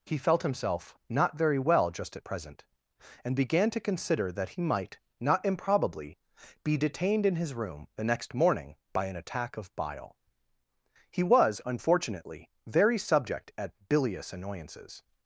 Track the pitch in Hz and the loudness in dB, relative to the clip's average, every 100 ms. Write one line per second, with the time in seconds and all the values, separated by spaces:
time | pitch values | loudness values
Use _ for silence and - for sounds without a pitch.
0 | - 151 - 165 160 127 104 87 - - | -4 0 2 2 0 -2 -2 -2 -6 -20
1 | _ 120 165 151 160 139 131 165 87 87 | _ 0 0 2 2 2 4 4 4 -2
2 | 92 - - 92 73 73 _ _ _ _ | -8 -10 -8 -8 -8 -16 _ _ _ _
3 | - - 123 127 127 160 220 220 - 185 | -20 -10 -2 0 2 2 2 0 -4 -4
4 | - 147 95 90 92 - 170 104 90 - | 0 0 0 -2 -6 -4 -2 -2 -2 -14
5 | _ _ 123 180 202 190 - 202 113 82 | _ _ 0 2 0 -2 0 2 2 -2
6 | 76 - _ _ - _ 151 151 151 - | -12 -14 _ _ -20 _ -2 0 0 0
7 | 185 214 202 165 165 120 101 73 76 - | 0 2 2 0 -4 -4 -6 -6 -12 -4
8 | 113 117 - 123 175 107 71 - _ 92 | 0 0 -2 2 4 4 -4 -18 _ -4
9 | 95 90 - 127 120 - 98 - 76 71 | -4 -6 -8 -6 -6 -8 -10 -6 -6 -6
10 | 50 _ _ _ _ _ _ _ _ _ | -14 _ _ _ _ _ _ _ _ _
11 | _ - 180 254 120 104 123 123 - 175 | _ -2 6 6 6 2 -4 -2 2 2
12 | 147 92 82 78 - _ - 139 214 233 | 2 -6 -8 -12 -14 _ -2 4 4 2
13 | - 151 113 78 - - 101 _ _ 147 | 2 2 2 -6 -8 -10 -10 _ _ 2
14 | 127 87 - 90 98 98 76 - - - | 2 -4 -8 -10 -8 -8 -10 -16 -16 -18
15 | _ _ | _ _